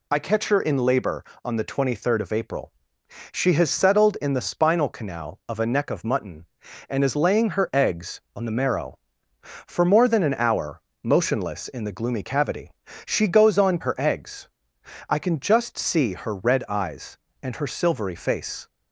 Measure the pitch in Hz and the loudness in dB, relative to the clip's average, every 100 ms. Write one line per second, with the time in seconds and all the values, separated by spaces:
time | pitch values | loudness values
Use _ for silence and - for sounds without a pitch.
0 | _ 151 - 208 - 202 - 139 123 127 | _ -4 0 -2 2 2 2 2 4 2
1 | 95 76 - - 123 113 107 - 135 117 | 2 -4 -10 -10 -4 -2 -2 -2 -2 0
2 | 127 113 92 110 113 - - _ _ _ | 0 0 0 -4 -4 -8 -10 _ _ _
3 | _ - - - 185 156 165 - 190 202 | _ -20 -12 -2 2 2 2 4 4 6
4 | 214 - 143 135 - - 160 170 139 - | 4 2 -2 -2 -4 0 2 2 -2 -4
5 | 107 85 76 - - 107 113 135 143 101 | -8 -8 -10 -12 -10 -2 0 0 -2 -6
6 | 110 131 98 80 - _ - - - 135 | -2 -4 -4 -16 -20 _ -20 -20 -6 0
7 | 139 147 170 208 226 170 190 139 117 85 | 0 2 2 2 0 0 0 2 2 0
8 | - - _ - 117 110 135 95 65 - | -10 -16 _ -8 -4 -2 0 -2 -4 -14
9 | _ _ _ _ - - - - 175 208 | _ _ _ _ -20 -20 -8 0 4 6
10 | 247 214 160 135 117 101 76 - _ _ | 6 4 2 2 2 2 -2 -10 _ _
11 | 113 151 165 117 87 78 - 127 104 95 | 2 2 2 -2 -2 -6 -10 -6 -6 -4
12 | 117 117 - 139 143 92 67 _ - - | -2 -2 -2 0 0 -4 -10 _ -20 -20
13 | - - 208 214 214 196 190 180 127 120 | -8 0 4 6 6 4 2 2 -2 0
14 | 143 87 - - - _ _ _ - - | 0 -2 -8 -18 -20 _ _ _ -20 -20
15 | - 151 185 156 - 226 - - - 165 | -4 -2 0 -4 2 2 2 -8 -2 0
16 | 120 87 - 98 107 127 113 104 90 71 | 0 -2 -6 0 2 2 0 -2 -2 -6
17 | - - _ _ 131 - 143 - 175 131 | -16 -20 _ _ -8 -6 -8 0 0 2
18 | 98 85 - 101 - - - _ _ | -4 -2 -2 -2 -4 -12 -16 _ _